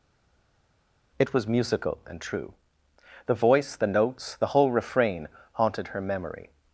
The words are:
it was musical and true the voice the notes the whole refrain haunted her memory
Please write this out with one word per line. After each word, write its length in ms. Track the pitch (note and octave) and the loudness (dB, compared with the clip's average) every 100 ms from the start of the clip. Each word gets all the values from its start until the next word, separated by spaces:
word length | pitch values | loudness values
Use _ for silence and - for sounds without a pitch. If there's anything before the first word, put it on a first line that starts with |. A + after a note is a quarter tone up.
| _ _ _ _ _ _ _ _ _ _ _ _ | _ _ _ _ _ _ _ _ _ _ _ _
it 160 | C3+ | 0
was 140 | C3 G#2+ | 0 0
musical 520 | A#2+ A2+ G#2+ E2+ - - | 0 2 0 -2 -6 -10
and 120 | E2+ | -14
true 340 | - F#2 B1 - _ _ _ _ - - - | -6 -6 -8 -16 _ _ _ _ -20 -12 -4
the 80 | |
voice 420 | A#2 A#2 C#3 C#3+ | 2 6 4 2
the 120 | - G#2 | -2 0
notes 520 | G2+ A2+ B2+ - - | 2 0 -2 -14 -4
the 100 | - | 2
whole 220 | C#3 C#3 | 4 4
refrain 560 | A#2+ - C3 A#2 F2 D2+ - _ | 2 0 0 2 -2 -12 -16 _
haunted 340 | - A2 G#2 F#2 | 0 0 0 -8
her 120 | G2+ | -6
memory 500 | F#2+ G2 E2+ - - _ _ | -4 -6 -6 -12 -16 _ _